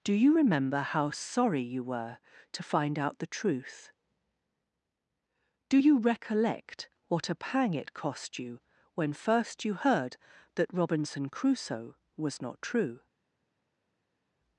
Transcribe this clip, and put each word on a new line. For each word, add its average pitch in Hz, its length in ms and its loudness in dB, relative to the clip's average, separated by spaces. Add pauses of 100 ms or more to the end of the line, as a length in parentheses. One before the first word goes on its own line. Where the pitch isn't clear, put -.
Do 202 100 2
you 254 220 6
remember 143 460 4
how 147 300 0
sorry 180 520 -2
you 123 220 -6
were 117 360 -6 (340)
to 175 100 -12
find 147 340 0
out 143 200 -4
the 165 100 -6
truth? - 640 -4 (1800)
Do 269 100 6
you 277 220 8
recollect 220 920 -2 (180)
what 170 220 -2
a 170 40 -2
pang 254 380 -2
it - 220 -6
cost - 420 -8
you 120 220 -10 (340)
when 147 220 -2
first - 500 -2
you 214 80 0
heard 175 440 0 (380)
that - 160 0
Robinson 151 600 -2
Crusoe 131 640 -2 (200)
was 151 280 -6
not 123 180 -8
true? 135 400 -2 (1600)